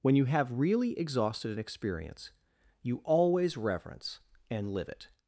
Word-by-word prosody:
When 135 0 +6
you 140 0 +6
have 140 -2 +2
really 205 - +2
exhausted 115 -8 -1
an 105 - -5
experience 95 -7 -6 0.5
you 125 0 -3
always 175 0 +4
reverence 110 -6 -4 0.3
and 100 -3 -4
live 95 - -4
it. - - -13
125 Hz, 150 wpm, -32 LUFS, 110-160 Hz, 0.5 s, When